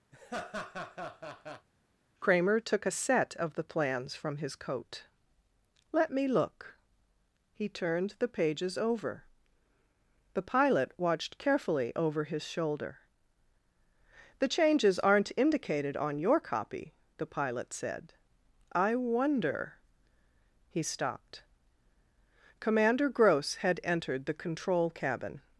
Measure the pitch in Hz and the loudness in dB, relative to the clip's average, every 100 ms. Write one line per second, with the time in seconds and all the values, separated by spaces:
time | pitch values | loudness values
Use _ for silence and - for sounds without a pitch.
0 | _ - - 240 - 208 - 190 165 - | _ -20 -12 -10 -8 -10 -10 -12 -12 -12
1 | 160 - 156 135 151 139 _ _ _ _ | -12 -12 -16 -14 -16 -16 _ _ _ _
2 | _ _ - 180 180 220 - 208 196 - | _ _ 2 4 4 0 0 -2 -2 -4
3 | - 247 143 - 165 156 156 165 143 131 | 2 2 2 -2 -4 -4 -6 -2 0 -2
4 | 139 - 156 147 143 - - 131 - - | -6 -6 -6 -4 -6 -8 -6 -6 -8 -16
5 | - _ _ _ _ _ _ _ _ 311 | -18 _ _ _ _ _ _ _ _ 0
6 | 320 262 277 214 - _ - - _ _ | 0 0 2 2 0 _ -20 -20 _ _
7 | _ _ _ _ _ _ 208 - 175 170 | _ _ _ _ _ _ -8 -4 -2 -2
8 | 196 - 240 - 160 156 185 185 226 233 | -2 -2 -4 0 0 0 -4 -2 -2 -2
9 | 143 104 - _ _ _ _ _ _ _ | -4 -8 -16 _ _ _ _ _ _ _
10 | _ _ _ - 180 254 277 175 127 - | _ _ _ -6 0 2 4 4 2 -2
11 | 175 160 - - 285 277 - 151 120 - | 0 0 -4 -4 0 0 0 -2 -2 0
12 | 160 151 151 156 - - 160 147 92 - | -2 -2 -4 -6 -6 -4 -4 -4 -8 -12
13 | _ _ _ _ _ _ _ _ _ _ | _ _ _ _ _ _ _ _ _ _
14 | _ - - _ 269 - 311 302 208 180 | _ -20 -20 _ 0 4 6 6 4 4
15 | 196 202 202 - 285 311 - 147 143 - | 4 4 2 2 2 2 0 -2 -2 -2
16 | 151 147 180 311 - 110 101 - - _ | -4 -2 2 2 2 -4 -4 -10 -12 _
17 | _ - 156 - 139 123 - - 113 62 | _ -10 -8 -4 -2 -4 -8 -8 -6 -6
18 | 165 _ _ _ _ _ _ 175 202 247 | -12 _ _ _ _ _ _ 0 2 0
19 | 247 233 285 269 156 - - - _ _ | 0 0 2 2 0 -2 -8 -12 _ _
20 | _ _ _ _ _ _ _ 170 156 - | _ _ _ _ _ _ _ -4 -4 -4
21 | 139 - _ - _ _ _ _ _ _ | -6 -6 _ -20 _ _ _ _ _ _
22 | _ _ _ _ - _ 226 214 214 247 | _ _ _ _ -20 _ 0 4 4 4
23 | 285 240 214 143 - - 185 175 - 170 | 0 6 6 6 2 -2 0 0 0 -2
24 | - 131 139 156 180 160 - 175 170 - | -2 -4 -4 -6 -6 -6 0 0 0 -2
25 | 143 117 101 139 _ | -2 -2 -6 -10 _